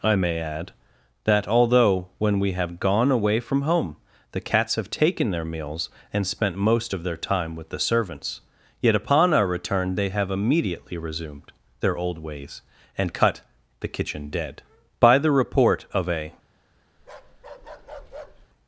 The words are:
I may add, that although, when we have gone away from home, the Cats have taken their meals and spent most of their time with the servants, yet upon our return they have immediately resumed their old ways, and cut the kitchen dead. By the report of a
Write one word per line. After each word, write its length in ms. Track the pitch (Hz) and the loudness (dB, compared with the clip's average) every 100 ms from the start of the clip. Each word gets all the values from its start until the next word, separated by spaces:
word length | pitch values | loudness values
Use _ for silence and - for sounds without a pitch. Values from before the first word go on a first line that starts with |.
I 120 | 110 | 2
may 240 | 101 87 82 | 2 2 -2
add, 320 | 80 78 87 _ _ _ _ _ | -4 -6 -8 _ _ _ _ _
that 220 | - 104 98 | 2 2 2
although, 600 | 117 120 123 113 92 90 _ | 2 4 4 4 2 -4 _
when 220 | 107 101 | 0 2
we 140 | 98 | 0
have 260 | 92 87 87 | -2 -4 -2
gone 320 | 95 101 131 | 0 2 2
away 280 | 127 104 110 | 2 0 -2
from 220 | - 139 | 0 -2
home, 360 | 143 175 92 76 _ _ _ | 0 -2 -2 -10 _ _ _
the 100 | 95 | -8
Cats 340 | - 110 113 | 0 0 0
have 140 | - 101 | -4 -4
taken 400 | - 156 - 120 | 0 0 2 -2
their 160 | 87 | -2
meals 440 | 80 80 73 80 - - - | -4 -6 -6 -6 -10 -14 -6
and 140 | 104 | -4
spent 320 | 98 - 101 87 | -2 -2 -2 0
most 380 | 101 113 - | 2 2 0
of 100 | 90 | -4
their 140 | 87 82 | -4 -6
time 380 | - 95 82 82 | -2 -2 -2 -8
with 140 | 80 | -8
the 100 | - | -6
servants, 600 | - 117 98 73 - - _ _ _ _ | 0 0 0 -8 -12 -14 _ _ _ _
yet 160 | 117 104 | 2 2
upon 380 | - 143 180 | 2 4 4
our 140 | 143 95 | 4 2
return 480 | 87 - 98 92 92 | -2 -2 0 0 0
they 140 | 98 | -2
have 200 | 101 95 | -2 -2
immediately 680 | 95 107 165 110 82 - 85 | 0 2 2 0 -4 -6 -6
resumed 560 | 80 78 78 71 - _ _ _ | -6 -6 -8 -10 -18 _ _ _
their 180 | 101 78 | -2 0
old 200 | 90 80 | -4 -4
ways, 440 | 78 73 69 - _ _ _ - | -8 -10 -12 -16 _ _ _ -4
and 180 | 92 | -4
cut 280 | - 104 - _ _ _ _ | 2 2 2 _ _ _ _
the 80 | - | -8
kitchen 400 | - - 78 73 | -4 -6 -6 -6
dead. 340 | 85 76 69 _ _ _ _ | -4 -6 -10 _ _ _ _
By 180 | 117 135 | 6 8
the 120 | 156 | 4
report 560 | 139 120 - 117 90 - | 2 2 4 4 2 -2
of 160 | 98 87 | -4 -2
a 240 | 82 78 - _ _ _ _ _ _ - - - - - - - - - 480 - 571 571 - - _ | -4 -4 -14 _ _ _ _ _ _ -20 -20 -20 -20 -20 -20 -18 -20 -18 -18 -16 -16 -16 -20 -20 _